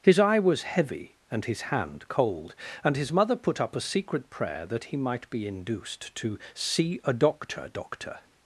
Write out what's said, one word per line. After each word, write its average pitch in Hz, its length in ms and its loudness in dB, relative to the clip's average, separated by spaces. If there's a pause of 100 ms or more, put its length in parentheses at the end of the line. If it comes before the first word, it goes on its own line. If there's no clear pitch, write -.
His 180 140 10
eye 208 220 6
was 185 240 4
heavy - 540 -2 (120)
and 113 160 -2
his 113 160 -4
hand 76 460 -4
cold, 90 480 0 (280)
and 147 120 4
his 143 160 -2
mother 214 240 4
put 175 260 0
up 117 140 0
a 120 60 -2
secret - 500 -2
prayer 82 340 -4
that 110 200 -4
he - 120 -6
might 123 320 -4
be 107 180 -4
induced 98 680 -6
to 107 240 -4 (160)
see - 480 -2
a 139 100 2
doctor - 560 0
doctor. - 500 -10 (260)